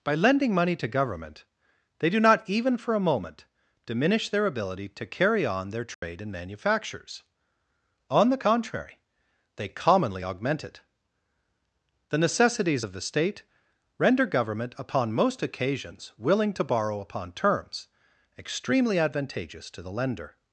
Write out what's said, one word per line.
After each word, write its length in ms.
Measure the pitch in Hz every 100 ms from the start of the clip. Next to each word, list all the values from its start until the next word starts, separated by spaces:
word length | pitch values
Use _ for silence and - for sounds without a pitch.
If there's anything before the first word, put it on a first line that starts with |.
By 120 | -
lending 380 | 156 214 277 269
money 220 | 185 175 170
to 100 | 127
government, 580 | 127 131 87 78 - _ _ _ _ _ _
they 100 | 160
do 100 | 220
not 300 | 220 220 202
even 280 | 208 254 240
for 180 | -
a 100 | 214
moment 400 | 185 127 85 - - _ _ _
diminish 440 | - 117 156 214 -
their 180 | 208 208
ability 420 | 123 95 92 101
to 160 | -
carry 400 | 107 - 190 226
on 240 | 131 95 95
their 160 | 113
trade 360 | 117 - 85 85
and 100 | 107
manufactures; 920 | 92 90 101 202 214 - - - - _ _ _ _ _ _ _ _ _
on 220 | 143 226
the 60 | 269
contrary, 600 | 202 233 220 - 73 - _ _ _ _ _ -
they 100 | 101
commonly 580 | - - 190 131 95
augment 400 | 92 92 120 151
it. 160 | 90 - _ _ _ _ _ _ _ _ _ _ _ _ _
The 120 | 151
necessities 640 | 165 - 233 233 175 139
of 100 | 110
the 80 | 92
state 440 | - 147 175 - _ _ _ _ _ _
render 300 | 175 262 240
government, 480 | 139 110 104 123 -
upon 380 | - 139 117
most 260 | 117 247 247
occasions 720 | - - 131 135 87 - - _
willing 340 | 117 208 214
to 100 | 190
borrow 360 | 139 117 107 104
upon 300 | 98 107 90
terms 560 | - 202 139 - - - _ _ _ _ -
extremely 600 | - - - 262 240 185
advantageous 720 | 156 147 139 - 82 82 -
to 100 | -
the 120 | 90
lender. 420 | 104 131 101 76 _ _